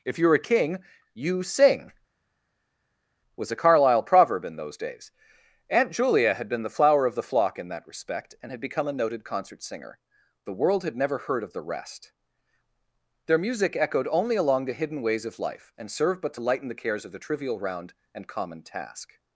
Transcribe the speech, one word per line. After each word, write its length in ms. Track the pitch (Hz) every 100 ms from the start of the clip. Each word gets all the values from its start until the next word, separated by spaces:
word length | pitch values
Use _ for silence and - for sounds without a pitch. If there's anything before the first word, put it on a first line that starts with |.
"If 140 | - 143
you're 180 | 165
a 40 | 151
King, 440 | - 233 151 185 - _ _
you 300 | 107 151 185
sing," 500 | 185 - 277 151 - _ _ _ _ _ _ _ _ _ _ _ _ _ _
was 160 | - 104
a 60 | 117
Carlisle 460 | 170 165 135 117
proverb 420 | - 185 160 95
in 100 | 85
those 220 | 78 76 -
days. 340 | 80 62 - _ _ _ _ _ _
Aunt 220 | 214 262
Julia 420 | 165 262 160 113
had 140 | 98 107
been 160 | 117
the 60 | 107
flower 360 | - 151 147
of 100 | 127
the 120 | 110 -
flock 320 | 123 98 -
in 80 | 87
that 200 | 85 -
respect 480 | - - 87 - -
and 120 | 120
had 80 | 127
become 260 | 131 - 147
a 60 |
noted 320 | 139 113 113
concert 360 | - 101 95 -
singer. 380 | - 90 58 - _ _ _ _
The 80 | -
world 320 | 95 156 196
had 100 | 180
never 240 | 120 139 135
heard 240 | - 127
of 80 | 101
the 100 | 90
rest. 520 | 80 73 - - - _ _ _ _ _ _ _ _ _ _ _ -
Their 120 | 160
music 360 | 202 240 185
echoed 320 | - 151 139 127
only 300 | 165 226 220
along 280 | 147 131
the 80 | 131
hidden 280 | 117 156 151
ways 240 | 113 110
of 160 | 110 -
life, 320 | 82 - - -
and 140 | 107
served 300 | - 160 180
but 120 | 147
to 60 | -
lighten 300 | 120 131 135
the 60 |
cares 300 | 117 117 104
of 60 | 98
the 80 | 95
trivial 400 | - 151 135 107
round 360 | 98 90 90 _ _
and 160 | 110 95
common 320 | - 90 82
task. 580 | - 98 60 57 - _ _